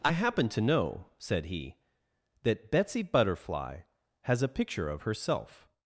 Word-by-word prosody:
"I 145 - +5
happen 195 - +2
to 110 - -1
know," 110 - +2
said 80 - -2
he, 80 -6 -8 0.7
"that 110 -1 0
Betsy 205 +4 +2
Butterfly 105 - +1 0.4
has 125 0 +1
a 135 - +4
picture 130 - -2
of 75 0 -6
herself." 110 0 -3
110 Hz, 145 wpm, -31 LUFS, -, 0.7 s, I